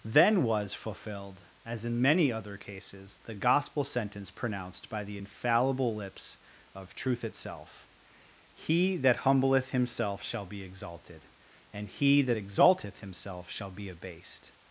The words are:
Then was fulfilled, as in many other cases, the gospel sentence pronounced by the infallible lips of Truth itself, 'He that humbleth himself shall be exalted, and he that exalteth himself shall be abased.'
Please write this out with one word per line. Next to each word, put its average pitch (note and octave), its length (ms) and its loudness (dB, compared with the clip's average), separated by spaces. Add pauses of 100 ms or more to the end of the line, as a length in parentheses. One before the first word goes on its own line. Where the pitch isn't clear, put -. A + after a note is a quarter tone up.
Then E3 400 6
was G#2+ 300 0
fulfilled, G2+ 680 -8 (200)
as A#2 220 -6
in A#2+ 160 0
many C#3+ 300 4
other G#2 260 -6
cases, G2 680 -12
the A2 100 -8
gospel C3 480 2
sentence G#2 480 -4
pronounced G2 580 -6
by G#2 140 -4
the G2+ 160 -8
infallible A#2+ 760 0
lips - 440 -8 (360)
of F#2+ 200 -10
Truth B2+ 280 -2
itself, F2+ 640 -8 (680)
'He F3+ 420 2
that C3 320 4
humbleth C3+ 440 4
himself A#2 520 0
shall G#2 220 -6
be G2+ 160 -8
exalted, F2+ 680 -12 (460)
and G#2 120 -4
he C#3+ 360 4
that B2 160 2
exalteth G#2 640 2
himself F#2 500 -8
shall G2 220 -6
be G2 180 -8
abased.' E2+ 600 -10 (200)